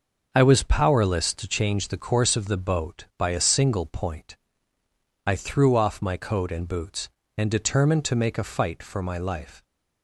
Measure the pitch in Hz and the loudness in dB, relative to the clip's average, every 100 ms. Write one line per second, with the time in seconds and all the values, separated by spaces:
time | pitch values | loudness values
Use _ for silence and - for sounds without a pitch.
0 | _ _ _ 131 131 135 - - 151 135 | _ _ _ 4 6 6 4 2 4 4
1 | 98 87 - - 104 - 107 101 - 95 | 2 2 -2 -6 -6 -4 -2 -2 -4 -8
2 | - 120 123 120 101 98 92 90 78 - | -2 0 2 0 -2 -4 -2 -2 -4 -12
3 | - _ 90 87 - - 135 104 82 - | -20 _ -2 0 0 2 2 0 -4 -6
4 | 87 80 - - _ _ _ _ _ _ | -6 -8 -16 -20 _ _ _ _ _ _
5 | _ _ - 95 - - 139 120 107 - | _ _ -4 -4 -2 2 4 4 2 -2
6 | 98 90 - 104 87 85 87 90 80 - | -6 -6 -4 -2 -2 -6 -6 -6 -6 -12
7 | - _ _ - 107 107 - 135 143 160 | -14 _ _ -6 -2 -2 0 2 2 2
8 | 143 120 113 113 107 - 95 82 - 104 | 0 -2 0 -4 -6 -4 -4 -4 -10 -8
9 | 92 87 92 82 - - _ _ _ _ | -6 -4 -4 -6 -10 -20 _ _ _ _